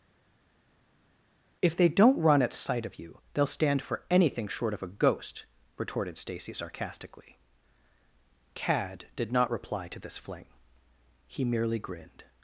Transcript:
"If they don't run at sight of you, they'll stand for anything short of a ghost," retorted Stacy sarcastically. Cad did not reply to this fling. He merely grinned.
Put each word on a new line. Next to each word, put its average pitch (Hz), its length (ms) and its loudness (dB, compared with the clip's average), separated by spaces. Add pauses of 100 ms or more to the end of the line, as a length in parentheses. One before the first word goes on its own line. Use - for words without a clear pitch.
(1600)
"If 170 140 2
they 175 140 6
don't 247 280 8
run 151 240 6
at 117 120 0
sight 120 320 0
of - 120 -10
you, 85 220 -14 (140)
they'll 143 120 4
stand 143 360 0
for - 280 -6
anything 160 380 4
short 110 240 -4
of 101 100 -6
a 95 60 -6
ghost," - 560 -2 (340)
retorted 101 400 -4
Stacy - 360 -8
sarcastically. - 840 -10 (1160)
Cad 104 600 -4
did 113 140 -4
not 123 200 2
reply 98 400 -6
to 104 100 -10
this - 180 -10
fling. 87 300 -12 (800)
He - 160 -6
merely 117 360 0
grinned. 85 440 -12 (200)